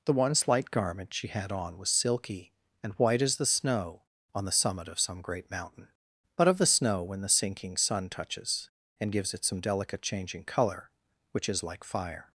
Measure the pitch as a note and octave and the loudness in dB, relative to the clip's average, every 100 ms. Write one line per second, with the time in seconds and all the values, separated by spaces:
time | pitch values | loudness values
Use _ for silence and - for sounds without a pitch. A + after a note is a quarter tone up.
0 | - C3+ C3 D3+ - B2+ B2+ - F#2 F#2+ | 2 4 4 2 4 2 2 -2 -2 -4
1 | F#2+ - - A2 G2 G2 E2+ F2 F#2+ - | -8 -8 -6 -6 -4 -4 -6 -6 0 2
2 | B2+ B2 - F#2+ F2+ _ _ _ A2 - | 2 0 -2 -10 -12 _ _ _ -10 4
3 | A#2 A#2+ C3+ - C#3 - C#3 A#2 F2 F2 | 4 6 2 2 2 2 2 0 -2 -12
4 | _ _ _ - G2 - - F#2 D#2+ D#2+ | _ _ _ -6 0 2 2 -2 -6 -4
5 | - F2+ F2 F2+ - F#2 F2 - - _ | -4 -4 -6 -8 -6 -10 -10 -14 -20 _
6 | _ _ _ - F3 F#3 F3 - A#2+ G2 | _ _ _ 4 4 6 4 6 4 2
7 | F2 G2 G2 - G2+ F#2+ F#2+ F2+ - G2+ | -2 -6 2 2 2 -4 -6 -2 0 0
8 | F#2 - E2 - - - - _ _ _ | -4 -8 -6 -6 -4 -6 -6 _ _ _
9 | G#2 G#2 F#2+ - - F#2+ G#2 G2 G2 G2 | -2 0 -2 -4 -4 -2 -2 -2 -2 -6
10 | - G2+ F#2 F2 - - A2+ F2+ - _ | -4 -4 -6 -10 -4 2 2 0 -14 _
11 | _ _ _ - - F#2+ E2+ F2 - G#2+ | _ _ _ -4 -2 -4 -4 -10 -6 -4
12 | F2+ D#2+ - | -4 -8 -14